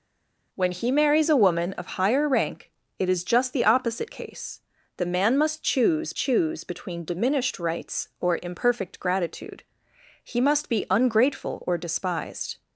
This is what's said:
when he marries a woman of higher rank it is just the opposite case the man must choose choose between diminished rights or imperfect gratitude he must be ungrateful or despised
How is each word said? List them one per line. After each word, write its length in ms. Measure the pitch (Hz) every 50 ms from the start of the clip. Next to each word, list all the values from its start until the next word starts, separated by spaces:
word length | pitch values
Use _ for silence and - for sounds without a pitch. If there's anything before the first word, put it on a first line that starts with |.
| _ _ _ _ _ _ _ _ _ _ _
when 160 | - 185 180
he 200 | 175 - 226 247
marries 380 | 262 294 302 294 294 311 311 311
a 60 | 311
woman 380 | 262 208 185 165 170 170 190 -
of 120 | - 175
higher 420 | - - - 185 208 247 277 302
rank 440 | 294 269 214 160 151 160 - - _ _ _ _ _ _ _
it 80 | 190
is 160 | 180 185 175 -
just 300 | - 233 247 262 - -
the 100 | 269 -
opposite 460 | 214 233 254 - 233 226 - - -
case 500 | - - - - - - - - - - _ _ _ _ _ _ _
the 80 | - 180
man 320 | 175 180 180 190 220 262
must 260 | 277 302 302 - - -
choose 480 | - - 269 240 190 160 156 156 151 -
choose 480 | - - - 254 208 165 156 156 156
between 440 | - - 170 - - 202 170 170 165
diminished 520 | 147 175 170 214 262 294 269 - - -
rights 520 | - 170 170 165 175 110 - - - - _ _ _
or 180 | - 175 175 - -
imperfect 560 | 175 180 - - 247 233 - 190 - - -
gratitude 640 | - 185 180 190 180 165 - - - - - - - _ _ _ _ _ _ _ _ - _ _ _
he 160 | - - 233
must 300 | 247 277 294 285 - _
be 160 | 240 214 - -
ungrateful 720 | 185 226 254 247 - 214 247 285 - - - 135 131 - -
or 100 | - 175
despised 840 | 165 175 165 - - - 185 175 156 - 101 - - - - - _ _ _ _